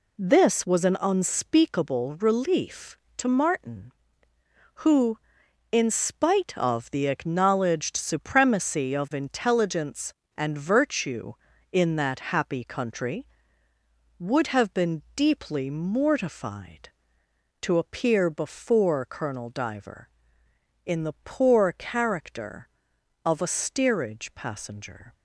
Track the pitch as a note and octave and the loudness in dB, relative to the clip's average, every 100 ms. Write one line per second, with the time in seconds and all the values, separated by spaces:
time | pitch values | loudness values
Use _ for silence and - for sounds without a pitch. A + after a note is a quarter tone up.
0 | _ - F#3 D4+ D#4 - - F3+ F3+ F#3 | _ -8 4 6 6 2 0 2 2 0
1 | G3 F#3+ F#3 - - D#4 D#4+ - D3 B2+ | 0 0 0 -4 2 4 4 0 -2 -2
2 | B2 D3+ A3 A3+ C4 E4+ - - - - | -2 0 0 2 0 0 -2 -10 -20 -20
3 | _ - B3 B3+ D#4 F4+ A#2+ G#2+ A2 _ | _ -6 0 2 2 -2 -6 -14 -16 _
4 | _ _ _ _ _ _ _ - D#4 C#4+ | _ _ _ _ _ _ _ -2 2 4
5 | A#3 A3 _ _ _ _ _ A#3 A3+ - | 2 -2 _ _ _ _ _ 2 2 0
6 | - - D4+ G4+ F4+ - B2 A#2 - C#3+ | -6 -2 2 2 0 -2 0 0 -4 -2
7 | C#3 C3+ E3 E3+ F#3+ G3 F#3 E3 - - | -2 -2 -4 2 4 4 2 0 -4 -8
8 | - D#3 - C4+ C4+ G3+ - D#3+ C3 C#3 | -6 -6 0 4 4 2 -2 -4 -2 -2
9 | C#3+ C#3+ C#3 - B3 A#3 G#3 E3+ D3 - | -4 -6 -8 -4 0 2 0 -2 -6 -8
10 | - _ _ - D3+ D3 D3 A3 C#4+ - | -14 _ _ -6 -4 -4 2 2 2 -2
11 | - A#2 G2+ - _ _ _ F#3 E3+ D#3 | -6 -6 -8 -14 _ _ _ 0 2 2
12 | C#3 B2+ - E3+ - C3 A#2+ - A#2+ - | -2 -4 -2 -2 -2 -6 -6 -6 -6 -4
13 | B2 F#3 - _ _ _ _ _ _ _ | -6 -6 -10 _ _ _ _ _ _ _
14 | _ _ F3+ C#4+ D#4+ C4 A3 - F3 D#3+ | _ _ 0 2 2 2 2 0 0 -2
15 | _ - D4 C#4+ - D3 C3+ D3 F3+ A#3 | _ 0 0 0 -4 -6 -4 -4 -2 0
16 | D4 D4 F3+ - A#2 G2+ F2+ D#2+ - _ | 2 0 -2 -8 -10 -10 -14 -20 -20 _
17 | _ _ _ _ _ _ - E3+ - - | _ _ _ _ _ _ 0 0 0 -2
18 | B3 G#3+ F3 D3+ D3+ - - A3+ F#3+ C#3+ | 2 4 2 -2 -8 -10 2 4 4 0
19 | B2 - D3+ B2+ A#2+ C3 A#2 G#2+ - - | -4 -6 -6 -6 -8 -6 -6 -6 -14 -18
20 | - _ _ _ _ _ _ _ - E3 | -20 _ _ _ _ _ _ _ -6 -4
21 | D#3 - - - C4 A#3 F#3+ - - A#3+ | -4 -8 -20 2 6 6 4 0 -6 -2
22 | A#3 F3+ - - G#2 - - _ _ _ | -2 -2 -6 -10 -10 -12 -18 _ _ _
23 | _ _ E3 D#3 F3 - - - C4 G#3 | _ _ -2 0 -2 -4 -4 0 0 0
24 | A2+ A2 - - B2 G#2 - G#2 - - | -4 -8 -16 -10 -10 -10 -12 -14 -16 -18
25 | A#2+ _ | -20 _